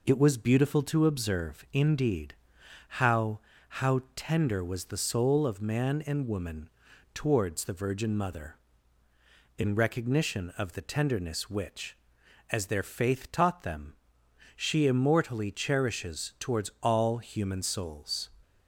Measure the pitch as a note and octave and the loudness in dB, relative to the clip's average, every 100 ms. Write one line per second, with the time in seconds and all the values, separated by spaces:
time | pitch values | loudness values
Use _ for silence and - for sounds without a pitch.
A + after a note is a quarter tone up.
0 | - B2+ D3 B2+ A#2+ C3 C#3+ D3+ - D#3+ | 2 6 6 4 4 6 6 2 2 2
1 | D#3 C#3+ G#2+ F#2 D#2+ - - C#3 D3+ D3 | 2 2 -2 -2 -2 -10 -4 2 2 2
2 | B2 F2 D2 - _ _ - - - - | 0 0 -6 -16 _ _ -20 -20 -14 0
3 | B2 A#2 A2 A2 _ - _ - C3 C3 | 2 4 0 -4 _ -20 _ -2 0 0
4 | - - - E3 D3 G2 F2 F#2 - G2+ | -2 -14 -2 0 2 0 -2 -6 -6 -6
5 | - A#2+ B2+ D3 D3 G2 G#2+ A2+ C3 D3 | -2 2 4 4 2 -2 -4 -2 0 -2
6 | D3 C#3+ B2+ G2+ E2+ D#2+ D#2 _ - - | -2 -4 -2 -4 -4 -8 -14 _ -20 -20
7 | _ - D3 C#3 F#2 D#2+ - F#2+ G2 G2 | _ -6 2 4 2 -4 -8 -4 -4 -2
8 | A2 G#2 F#2+ E2+ D2+ - _ _ _ _ | -2 -2 -2 -6 -14 -16 _ _ _ _
9 | _ _ _ - _ - G#2+ G2+ A2+ - | _ _ _ -20 _ -4 0 2 2 0
10 | A#2 C#3+ D#3 G#2 F2 - F#2+ G2 - C#3+ | 0 0 0 -4 -8 -6 -6 -6 -6 -2
11 | D3 A2+ E2+ D#2+ - G2+ F2+ - - - | 0 0 -2 -8 -6 -6 -6 -10 -14 -14
12 | _ _ _ - _ A2+ F#2 G2+ - - | _ _ _ -20 _ -4 -2 -4 -4 -2
13 | B2 C3 - - F3 - F2+ D2+ D2 - | 0 0 -4 0 0 0 -8 -8 -12 -18
14 | _ _ _ _ - - - D#3 D3 B2+ | _ _ _ _ -20 -8 -2 2 4 4
15 | C3+ E3 - A2+ G#2 - - C#3 B2+ - | 4 4 2 -4 -6 -4 0 0 0 -2
16 | F2+ D#2+ - _ - A2+ G2 _ A#2 A2+ | -8 -10 -12 _ -2 -2 -2 _ 2 2
17 | A2+ A#2 - A2 G2 F#2+ - - F2 D2+ | 2 -2 -6 -4 -2 -2 -4 -4 -6 -10
18 | - - - - _ _ | -8 -8 -8 -16 _ _